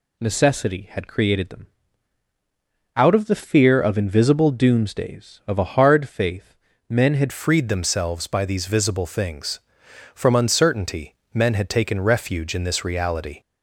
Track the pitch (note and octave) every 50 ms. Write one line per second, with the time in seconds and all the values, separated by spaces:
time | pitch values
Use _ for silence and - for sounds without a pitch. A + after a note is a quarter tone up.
0 | _ _ _ _ A#2 A2+ - - D3+ C#3+ C3+ - - A2 F#2 F#2 F#2+ - - G2
1 | - - - - A2 G2+ G2+ G2 F2+ - - - - _ _ _ _ _ _ _
2 | _ _ _ _ _ _ _ _ _ _ _ _ _ _ _ _ _ _ _ A#2
3 | B2+ D#3+ F#3+ A3 G#3+ - G#3 - - - - D#3 B2+ C3 C3 C3 - G#2+ G2+ G#2+
4 | G#2 G2 F#2+ A2 A#2 C3 D3 D3+ D#3+ D3+ C3+ A#2 C3 B2+ B2 A#2 A2 G2+ - -
5 | F#2 F#2 F#2+ G2 - - - _ _ - G2+ G2 F#2 - - B2+ C3 C#3+ D3+ D3+
6 | C#3+ - _ - G2+ F2 F2 G2 _ _ _ _ _ _ _ _ _ _ A#2 A#2+
7 | B2+ C#3 D3+ C#3 C#3+ C3 - - - - D#3+ E3 C3 G#2 G#2 F#2 F2 - - G2+
8 | F2 E2+ E2+ E2+ - - - G2 G2 F#2 G2 F#2 F2 F#2 G#2+ A2 G2+ A2 F#2+ F#2+
9 | F2+ - - A#2 G2+ F2+ D#2 C#2+ - - - - _ _ _ _ _ - - -
10 | - - _ - - C3 A#2+ A#2+ A#2+ A2+ - - D#3+ E3+ C3+ A2 F#2 - - D#2+
11 | C#2+ - _ _ _ _ _ A2+ A2+ B2 A#2 G2+ G2+ - - B2 A2 - G#2+ G2
12 | F#2 G#2+ A#2+ A#2 - - F#2 E2 E2 E2 - F#2 F2+ F2+ F2 - - F2+ F2 F2
13 | F2 F2 E2+ D#2+ D#2 D2+ D2 - _ _ _ _